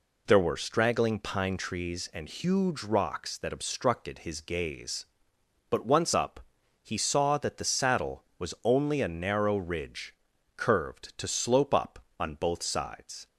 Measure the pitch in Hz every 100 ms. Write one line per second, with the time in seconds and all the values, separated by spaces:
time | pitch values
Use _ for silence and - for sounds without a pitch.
0 | _ _ - 104 85 67 - - 113 120
1 | 113 107 - 101 95 92 - 90 87 87
2 | - 87 76 - 175 190 185 143 104 107
3 | 82 - - - 82 78 - - 127 -
4 | - 71 85 78 - 87 82 64 60 -
5 | - _ _ _ _ _ _ 110 113 151
6 | 170 92 71 - - _ _ _ - 110
7 | - 147 143 143 110 - - - 131 120
8 | 69 65 _ _ 90 - 110 131 147 147
9 | 98 82 90 104 104 104 85 82 65 -
10 | - _ _ _ _ - - 101 69 -
11 | - - 95 - - 127 143 107 - -
12 | _ _ 80 78 85 85 - - 64 -
13 | - - -